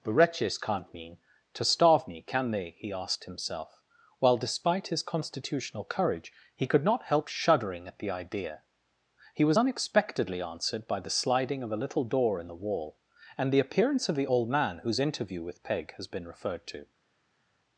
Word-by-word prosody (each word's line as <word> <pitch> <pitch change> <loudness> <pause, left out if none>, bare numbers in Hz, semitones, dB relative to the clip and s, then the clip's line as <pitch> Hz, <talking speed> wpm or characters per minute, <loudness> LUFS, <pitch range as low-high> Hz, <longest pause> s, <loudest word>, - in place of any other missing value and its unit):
"The 110 - -2
wretches 170 +1 +4
can't 95 -4 -4
mean 85 0 -14 0.3
to - - -4
starve 160 -2 +7
me, 80 -2 -12
can 130 -1 -1
they?" 90 -6 -4
he 105 - -7
asked 95 -1 -3
himself, - - -7 0.3
while, 125 -1 +6
despite 170 - 0
his 165 -2 -1
constitutional 145 -5 -5
courage, - - -1 0.2
he - - -1
could - - +4
not - - +3
help 150 +1 +1
shuddering 95 - +2
at 90 - -16
the 105 - -4
idea. 90 -1 -6 0.7
He - - +3
was 155 +6 +6
unexpectedly 210 - +2
answered 90 +7 -4
by 100 - -2
the 80 - -11
sliding 130 +1 +1
of 110 - -7
a 110 - -2
little 140 0 -1
door 120 -2 +1
in 85 0 -10
the 85 - -12
wall, 85 -4 -5 0.4
and 130 0 +1
the 135 - +5
appearance 255 - +2
of 185 - 0
the 140 0 0
old 125 -3 +2
man 135 - +1
whose 115 +3 -1
interview 120 - -2
with 85 +1 -11
Peg - - -4
has - - -10
been 85 - -8
referred 85 0 -7
to. 75 - -11
125 Hz, 180 wpm, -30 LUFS, 90-150 Hz, 0.7 s, starve